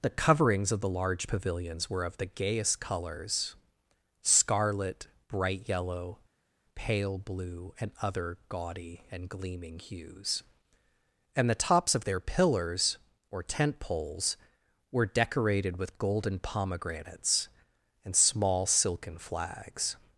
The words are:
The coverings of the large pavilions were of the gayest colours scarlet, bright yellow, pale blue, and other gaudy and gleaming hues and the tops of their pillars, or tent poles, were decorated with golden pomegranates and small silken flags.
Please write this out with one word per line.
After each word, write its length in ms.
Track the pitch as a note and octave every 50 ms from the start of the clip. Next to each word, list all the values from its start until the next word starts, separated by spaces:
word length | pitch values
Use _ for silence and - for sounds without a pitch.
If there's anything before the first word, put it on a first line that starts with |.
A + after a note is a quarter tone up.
The 80 | - B2+
coverings 600 | - - - - D#3 D3+ D#3 A#2+ G2+ G2 G2+ G2
of 100 | A2+ G2
the 80 | G2+ G2
large 400 | F#2 F2+ F#2 F#2+ F#2 F2+ -
pavilions 640 | - - G2 - F#2+ E2+ E2+ F2 E2+ D#2+ E2 - -
were 140 | G2 F#2 F2
of 140 | F2 - -
the 80 | G2
gayest 520 | F#2 _ - G2 G2 A2+ A2+ G#2+ - - -
colours 760 | - - G2 F2 F2 E2 D#2 - - G#2 - - - - - - _ _ _ _ _ _ _ _ _ _ _ _
scarlet, 880 | - - - - - - A2 G2+ G#2+ G#2+ G#2 G2 G2 F2+ - _ - - _ _ _
bright 420 | _ - G2 F#2 F#2 G2 F#2 - -
yellow, 500 | F#2+ F2+ F2+ F2+ F2+ F2 F2 F2+ F2+ - _ _ _ _ _ _ _ _ _ _ _
pale 420 | - - - A2+ G2+ G2+ G2 G2 F#2+
blue, 560 | G2+ - F#2+ F#2 F2+ F2+ F2 F2 F2 G2 - -
and 100 | A#2 G2+ - -
other 360 | - G2+ F#2+ F#2+ E2+ E2+ F2 - _ _
gaudy 560 | - F2+ F2 E2+ F2 F#2 F2 E2+ F2 - - -
and 180 | F#2+ F2+ F2+ F2+
gleaming 520 | - F#2+ F#2+ F#2 F2+ F2 E2+ D#2+ D#2+ E2
hues 640 | - - G2 F2 D#2+ E2 E2+ - G2+ - - - - - _ _ _ _ _ _ _ _ _ _ _ _ _ _ _ _ _
and 160 | C#3+ B2 A#2+
the 60 | A2
tops 380 | - - - F3+ F3 - - -
of 100 | A#2+ -
their 160 | G#2 F#2+ F#2
pillars, 800 | - - - - F3+ E3+ B2+ F#2 E2+ E2+ F2 G2 - - - - - _ _ _ _ _
or 140 | - F#2 F2
tent 340 | - - - D3 D3 C#3+
poles, 600 | - - - F2+ D#2+ D2+ C#2+ D#2+ - - - - _ - _ _ _ _ _ _ _ _ _
were 160 | - B2+ A#2
decorated 680 | G#2 _ A#2 A#2 - - C#3+ A2+ G#2+ G2+ G2 G2+ F#2+ F2+
with 220 | F2+ F#2 - -
golden 400 | _ - G2 G2+ G#2+ G#2+ G#2+ F#2+
pomegranates 1120 | F2+ - - - G#2+ G2 F#2+ F2+ E2 - E2 E2 D#2 - - - - - - - - - - _ _ _ _ _ _ _ _ _ _ _
and 100 | G2+ F2+
small 540 | - - - - G#2+ G#2 F#2+ F#2 F#2 F#2+ -
silken 500 | - - - G2+ F2 - - F#2+ E2+ E2+
flags. 800 | - - E2+ E2 E2 E2+ - - - - - - - - - - - _ _